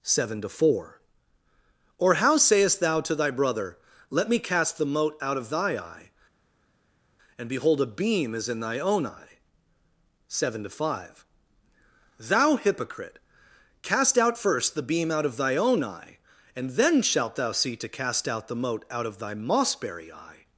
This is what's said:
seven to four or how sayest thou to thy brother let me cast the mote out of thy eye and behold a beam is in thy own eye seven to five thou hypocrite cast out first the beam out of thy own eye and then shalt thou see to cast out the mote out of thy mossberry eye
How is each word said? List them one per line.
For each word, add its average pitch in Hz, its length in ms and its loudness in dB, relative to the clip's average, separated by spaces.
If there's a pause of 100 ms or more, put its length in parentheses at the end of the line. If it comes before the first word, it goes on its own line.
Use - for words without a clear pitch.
seven 110 380 -2
to 98 80 -6
four 123 500 2 (1000)
or 180 160 6
how 254 220 4
sayest 196 420 4
thou 160 220 0
to 160 120 -4
thy 147 160 0
brother 120 480 -2 (320)
let 185 200 0
me 233 100 2
cast 170 400 -2
the 156 60 2
mote 151 360 0
out 135 160 -2
of 117 140 -8
thy 165 260 -2
eye 85 320 -14 (1300)
and 117 100 -10
behold 135 320 2
a 131 60 4
beam 156 480 -2
is 110 120 -4
in 117 140 -4
thy 113 180 -4
own 175 280 0
eye - 340 -12 (880)
seven 110 380 -4
to 95 60 -10
five 120 540 -8 (920)
thou 233 380 4
hypocrite - 640 -4 (600)
cast 247 360 2
out 233 180 2
first 165 400 0
the 151 80 -4
beam 160 280 0
out 151 160 0
of 117 100 -2
thy 131 200 0
own 208 280 2
eye 90 320 -12 (400)
and 127 140 -6
then 240 320 4
shalt 120 340 0
thou 117 160 -2
see 120 240 -2
to - 120 -10
cast 127 380 -4
out 113 220 -4
the 120 80 -4
mote 120 340 -4
out 120 140 -4
of 104 140 -6
thy 104 160 -8
mossberry 107 760 -2
eye 80 340 -20 (140)